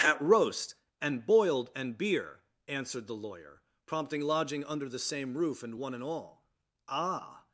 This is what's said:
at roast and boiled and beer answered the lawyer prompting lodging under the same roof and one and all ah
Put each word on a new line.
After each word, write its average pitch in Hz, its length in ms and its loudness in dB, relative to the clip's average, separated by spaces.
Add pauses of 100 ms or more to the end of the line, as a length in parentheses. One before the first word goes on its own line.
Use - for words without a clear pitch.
at 151 160 4
roast 156 540 4 (260)
and 135 260 -2
boiled 170 500 6
and 127 220 -6
beer 120 420 0 (280)
answered 135 380 -6
the 117 100 -8
lawyer 87 460 -12 (240)
prompting 151 360 -2
lodging 147 440 0
under 143 240 -4
the 123 80 -8
same 135 400 -4
roof 156 240 0
and 113 180 -8
one 131 160 -6
and 120 80 -8
all 143 440 -8 (420)
ah 220 640 -2